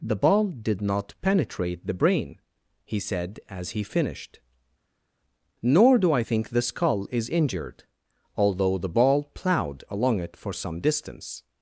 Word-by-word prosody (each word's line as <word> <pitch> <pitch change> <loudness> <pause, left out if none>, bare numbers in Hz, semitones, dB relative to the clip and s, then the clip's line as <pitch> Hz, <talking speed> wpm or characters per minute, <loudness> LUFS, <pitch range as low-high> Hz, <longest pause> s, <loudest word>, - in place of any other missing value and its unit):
"The 110 -1 -1
ball 205 - +4
did 110 - -3
not 100 0 -2
penetrate 90 - -1
the - - -2
brain," 90 - +1 0.4
he 105 - -4
said, 95 0 -4
as 90 -3 -7
he 105 - -3
finished, 100 - -4 1.2
"nor 215 - +7
do 180 -6 +3
I 125 -4 +3
think 115 -2 -1
the 120 +1 +1
skull 120 - 0
is 115 -1 -1
injured, 145 - -2 0.5
although 95 -2 +2
the 95 +1 -4
ball 135 - +3
plowed 95 - -1
along 110 +1 +1
it 85 - -7
for - - -7
some 85 +1 -6
distance. 150 +4 -3
110 Hz, 150 wpm, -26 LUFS, 95-145 Hz, 1.2 s, nor